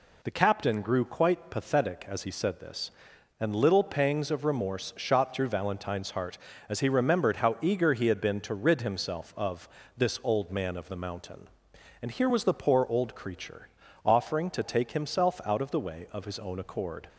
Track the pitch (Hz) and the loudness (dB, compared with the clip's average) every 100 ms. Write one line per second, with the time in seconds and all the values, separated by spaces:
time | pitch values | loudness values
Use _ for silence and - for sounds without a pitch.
0 | _ _ - - 190 208 131 107 101 127 | _ _ -8 4 4 4 2 0 0 0
1 | 120 - 165 175 - 113 - 147 104 87 | 0 2 2 2 -4 -8 0 0 0 -6
2 | - 98 98 - 104 87 80 - - _ | -8 -8 -6 -2 -2 -4 -12 -10 -12 _
3 | - - _ _ 110 104 143 190 190 - | -20 -20 _ _ -2 4 6 6 2 0
4 | 139 147 143 147 147 139 95 95 - - | 0 0 -2 -2 0 -2 -2 -4 -10 -12
5 | - 127 135 - 131 104 101 98 - 98 | 2 2 2 -2 -2 0 -2 -4 -4 -4
6 | 95 98 90 - - - - 107 135 135 | -4 -6 -6 -10 -20 -20 -8 -2 2 2
7 | 127 180 127 101 117 113 160 202 165 117 | 4 4 2 2 0 2 0 2 2 4
8 | 117 101 104 101 - 104 123 151 117 95 | 2 4 2 -2 -4 0 2 2 0 -4
9 | - 85 - - 101 87 - - - - | -6 -8 -10 -4 -4 -4 -14 -20 -20 -2
10 | 123 - 127 110 87 98 95 90 85 92 | -2 0 0 0 0 -4 -4 -6 -8 -8
11 | 90 87 - - - _ _ - - - | -8 -8 -14 -18 -20 _ _ -20 -20 -12
12 | 120 - 254 240 - 165 - 127 127 117 | -10 -2 0 2 2 2 4 4 4 0
13 | 120 - 98 90 - 82 - _ - - | -2 -6 -10 -10 -12 -14 -20 _ -20 -2
14 | - 117 - 156 180 - 110 120 123 151 | 4 4 4 -2 -2 -4 0 0 0 -4
15 | 151 - 180 - 107 107 135 160 92 80 | -2 0 0 0 -2 -2 0 -2 -4 -10
16 | 90 104 98 101 104 92 92 - 92 82 | -10 -10 -8 -8 -6 -6 -6 -6 -6 -6
17 | - | -12